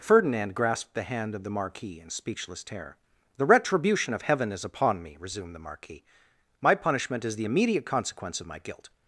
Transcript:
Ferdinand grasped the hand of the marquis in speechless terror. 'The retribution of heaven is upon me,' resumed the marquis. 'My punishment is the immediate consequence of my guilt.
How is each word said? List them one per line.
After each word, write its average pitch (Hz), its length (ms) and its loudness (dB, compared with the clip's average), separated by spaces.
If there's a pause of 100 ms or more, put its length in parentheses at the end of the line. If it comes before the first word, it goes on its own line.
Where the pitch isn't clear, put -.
Ferdinand 120 540 4
grasped 113 400 0
the 107 80 -4
hand 110 320 -6
of 98 80 -10
the 101 80 -8
marquis 95 500 -6
in 82 80 -20
speechless - 540 -8
terror. 80 340 -12 (400)
'The 135 80 2
retribution 185 720 4
of - 80 -6
heaven 127 280 2
is 98 140 -8
upon 101 380 2
me,' 76 160 -14
resumed 90 340 -10
the 82 60 -14
marquis. 78 440 -14 (560)
'My 143 140 6
punishment 127 500 0
is 113 120 -2
the 110 100 -4
immediate 170 400 2
consequence - 560 -4
of - 80 -10
my 78 120 -12
guilt. - 300 -14 (200)